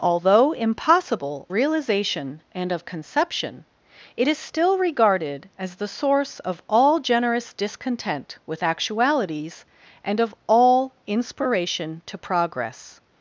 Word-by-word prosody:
Although 190 Hz, -, +5 dB
impossible 225 Hz, -, +1 dB
realization 205 Hz, -, -1 dB
and 180 Hz, 0 st, -5 dB
of 170 Hz, -1 st, -4 dB
conception, 185 Hz, -, -3 dB, 0.5 s
it 245 Hz, -, +1 dB
is 305 Hz, +1 st, +3 dB
still 335 Hz, +4 st, +1 dB
regarded 195 Hz, -, +1 dB
as 185 Hz, -1 st, -9 dB
the 205 Hz, -, -5 dB
source 280 Hz, +6 st, -1 dB
of 180 Hz, -2 st, -7 dB
all 275 Hz, +9 st, +5 dB
generous 240 Hz, -2 st, 0 dB
discontent 210 Hz, -, -5 dB
with 160 Hz, +2 st, -8 dB
actualities 175 Hz, -, -1 dB, 0.4 s
and 205 Hz, +3 st, -2 dB
of 230 Hz, -1 st, 0 dB
all 250 Hz, +3 st, +5 dB
inspiration 200 Hz, -, -2 dB
to 195 Hz, -, -10 dB
progress. 170 Hz, -, -4 dB
215 Hz, 115 wpm, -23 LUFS, 175-260 Hz, 0.5 s, Although